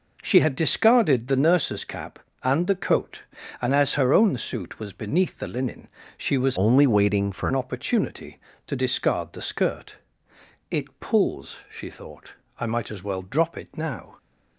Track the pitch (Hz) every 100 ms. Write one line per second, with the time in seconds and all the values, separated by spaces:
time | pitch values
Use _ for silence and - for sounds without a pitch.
0 | _ _ - 196 147 135 156 - 220 247
1 | 175 127 123 135 156 175 - 135 - 92
2 | 80 - _ _ 131 147 175 190 - 160
3 | - - - - - - 120 139 143 -
4 | 127 160 220 127 - 117 87 - 104 -
5 | 104 156 180 - 90 113 127 - - _
6 | - - - 131 131 92 104 131 143 104
7 | 101 101 101 - - 131 - 120 - 233
8 | 143 - 76 - - _ - 135 123 -
9 | 156 95 85 90 - - 180 - - -
10 | _ _ _ _ - _ _ 156 - _
11 | - 220 156 71 71 - - - 92 -
12 | 85 73 - - _ - 117 117 - 101
13 | 98 95 95 143 160 - - - 156 104
14 | - - _ _ _